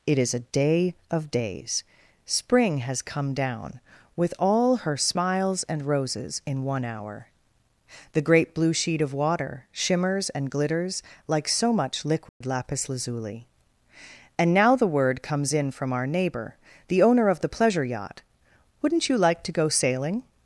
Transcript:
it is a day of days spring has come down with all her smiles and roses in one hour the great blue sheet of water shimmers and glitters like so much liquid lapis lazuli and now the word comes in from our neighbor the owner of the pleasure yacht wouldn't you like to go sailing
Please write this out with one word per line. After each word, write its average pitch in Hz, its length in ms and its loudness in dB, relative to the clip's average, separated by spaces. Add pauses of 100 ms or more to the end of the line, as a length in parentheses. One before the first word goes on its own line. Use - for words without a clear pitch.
it 151 100 2
is 123 160 0
a 120 60 -2
day 160 560 0 (160)
of 156 200 -4
days 104 520 -4 (420)
spring 220 540 0
has 123 220 -4
come 139 320 -6
down 127 460 -6 (360)
with 170 240 0
all 233 380 2
her 151 200 -2
smiles 185 680 0
and 147 240 -4
roses 131 580 -2
in 135 180 -4
one 135 200 -2
hour 107 440 -10 (880)
the 156 80 2
great 160 340 4
blue 165 180 2
sheet 160 280 -2
of 135 120 -2
water 143 580 -2
shimmers 185 600 0
and 139 180 -4
glitters 160 540 -2 (240)
like 151 200 0
so - 240 2
much 160 320 -2
liquid - 420 -4
lapis 127 440 -4
lazuli 117 580 -8 (920)
and 170 160 4
now 220 200 8
the 247 120 2
word 135 340 2
comes 143 320 -2
in 147 160 0
from 131 240 -4
our 123 140 -4
neighbor 156 480 -4 (320)
the 180 160 6
owner 226 260 6
of 175 120 2
the 156 80 -2
pleasure 196 360 2
yacht 113 380 -10 (580)
wouldn't 320 260 0
you 254 120 2
like 170 240 4
to - 80 -6
go 160 180 0
sailing 147 540 0 (220)